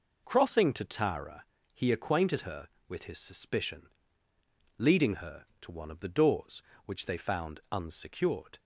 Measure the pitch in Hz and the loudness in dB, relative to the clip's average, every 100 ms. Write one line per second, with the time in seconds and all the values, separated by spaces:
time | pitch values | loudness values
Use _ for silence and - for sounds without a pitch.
0 | _ _ - 247 262 - 175 - 101 - | _ _ 0 4 6 6 4 2 -6 -2
1 | 104 76 73 76 - _ _ _ 123 113 | -2 -2 -8 -14 -20 _ _ _ 0 0
2 | - 156 190 135 95 76 71 _ _ 90 | 2 2 4 0 -4 -10 -12 _ _ -10
3 | - 85 - - - 113 - - _ _ | -8 -10 -10 -10 -4 -4 -4 -10 _ _
4 | _ _ _ _ _ _ _ - 127 185 | _ _ _ _ _ _ _ 0 4 6
5 | 131 98 85 73 _ _ - 82 78 82 | 4 0 -8 -14 _ _ -14 -10 -10 -10
6 | 95 90 156 90 - - _ - - 98 | -4 4 4 4 -6 -18 _ -20 -10 -8
7 | - 87 - 92 80 78 _ 95 82 - | -6 -4 -4 -4 -4 -10 _ -6 -6 -10
8 | - - 180 98 - - | -12 -2 -2 -2 -10 -20